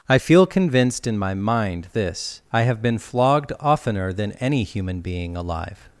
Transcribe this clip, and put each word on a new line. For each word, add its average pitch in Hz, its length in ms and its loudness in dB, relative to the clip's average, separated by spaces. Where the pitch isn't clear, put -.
I 131 80 6
feel 175 280 6
convinced 127 640 0
in 110 100 -2
my 95 160 -2
mind 98 600 -2
this - 480 -4
I 113 120 2
have 120 180 0
been 117 160 0
flogged 135 600 0
oftener 107 540 0
than 104 280 -4
any 131 220 0
human 92 360 -6
being 87 360 -6
alive. 87 540 -8